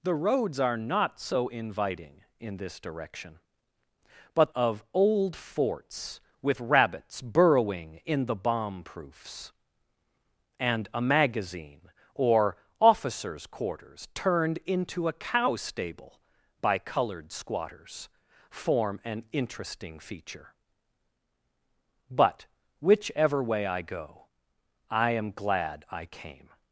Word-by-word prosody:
The 180 -1 +1
roads 200 - +1
are 125 -3 +2
not 110 0 0
so 125 - -1
inviting 100 -9 -6 0.2
in 105 -4 -9
this 95 -2 -9
direction, - - -11 1.0
but 160 -2 +5
of 115 -4 0
old 195 -1 +4
forts - - -5 0.2
with 140 -2 0
rabbits 120 - +3
burrowing 110 - +4
in 140 -6 0
the 120 - -1
bomb 105 -3 -2
proofs, 75 -6 -14 1.1
and 115 -4 0
a 120 - -2
magazine, 110 - +1 0.3
or 110 -6 +4 0.2
officers' 225 0 +4
quarters - - -8
turned 165 -3 +1
into 180 -2 -1
a 160 - 0
cow 240 +9 +1
stable 85 -2 -8 0.4
by - - +3
colored 95 -11 -4
squatters, - - -8 0.4
form 105 -3 -1
an 110 0 -7
interesting 110 - -6
feature. 80 - -14 1.6
But, - - +4 0.4
whichever 155 -7 +4
way 110 -4 -1
I 90 -2 -2
go, 85 - -11 0.7
I 115 +2 +3
am 110 -2 -2
glad 100 -1 -3
I - - -8
came. - - -17
115 Hz, 110 wpm, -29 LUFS, 100-155 Hz, 1.6 s, but